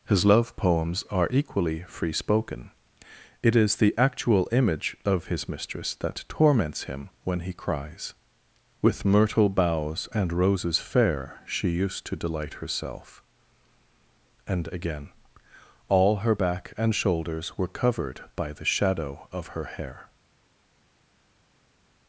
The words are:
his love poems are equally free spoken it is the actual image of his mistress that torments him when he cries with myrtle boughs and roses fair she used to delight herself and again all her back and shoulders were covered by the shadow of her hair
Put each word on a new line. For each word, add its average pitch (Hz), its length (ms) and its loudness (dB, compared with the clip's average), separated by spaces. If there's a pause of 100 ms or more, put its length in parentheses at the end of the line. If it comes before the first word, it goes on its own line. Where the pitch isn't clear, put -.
his 95 180 4
love 110 300 6
poems 85 560 0
are 92 200 2
equally 87 520 -2
free 85 300 -4
spoken 104 580 -2 (720)
it 117 120 4
is 107 220 4
the 107 200 4
actual 117 540 2
image 110 540 0
of 95 220 0
his - 220 -4
mistress - 460 -8
that - 320 -6
torments 131 560 2
him 69 260 -8 (140)
when 87 180 -2
he 87 120 -6
cries 76 600 -6 (680)
with 107 240 2
myrtle 104 440 4
boughs 82 640 0
and 92 200 0
roses 90 460 0
fair 80 680 0
she - 240 -2
used 90 380 -2
to - 80 -4
delight 80 400 -6
herself - 680 -10 (1200)
and 90 220 -2
again 82 420 -6 (760)
all 98 380 4
her 117 80 4
back 90 460 0
and 110 180 2
shoulders 82 600 -2
were 92 100 0
covered 85 560 -2 (140)
by 76 160 -4
the 73 100 -14
shadow 82 680 -2
of 90 160 -8
her 78 160 -8
hair - 460 -10 (2000)